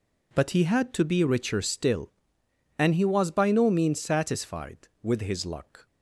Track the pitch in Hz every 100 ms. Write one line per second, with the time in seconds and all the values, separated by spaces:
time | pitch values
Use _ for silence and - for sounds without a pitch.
0 | _ _ _ - 135 180 165 240 254 -
1 | 156 180 165 123 - 104 - - 139 98
2 | - _ _ _ _ _ _ - 156 170
3 | 190 196 175 202 202 214 233 170 160 151
4 | - 156 160 120 - 82 71 - _ _
5 | 107 120 98 92 92 78 - - _ _